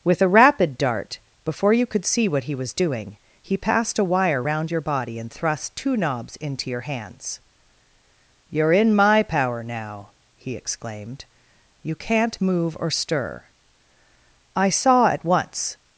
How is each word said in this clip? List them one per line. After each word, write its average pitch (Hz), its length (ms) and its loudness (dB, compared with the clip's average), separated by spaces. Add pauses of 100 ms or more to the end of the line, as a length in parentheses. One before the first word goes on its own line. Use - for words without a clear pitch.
With 175 180 4
a 190 60 6
rapid 196 520 6
dart, 120 400 -2 (260)
before 196 280 2
you 240 120 2
could 208 200 -4
see 233 220 0
what 143 180 -2
he 143 100 -4
was 127 180 -6
doing, 123 440 -4 (220)
he - 180 -2
passed 220 420 -2
a 214 40 2
wire 175 400 2
round 156 300 -2
your 165 100 -2
body 127 380 -4
and 113 100 -8
thrust - 460 -4
two 269 220 -2
knobs 131 400 -4
into 139 340 -6
your 120 100 -4
hands. 113 600 -10 (1080)
'You're 156 240 2
in 214 220 4
my 208 280 4
power 127 380 0
now!' 107 500 -10 (260)
he 127 180 -8
exclaimed. 107 680 -10 (560)
'You 156 160 -6
can't 226 440 0
move 175 380 0
or 165 100 -2
stir!' 110 540 -4 (1120)
"I 190 140 2
saw 254 380 4
at 147 180 0
once - 520 -2 (200)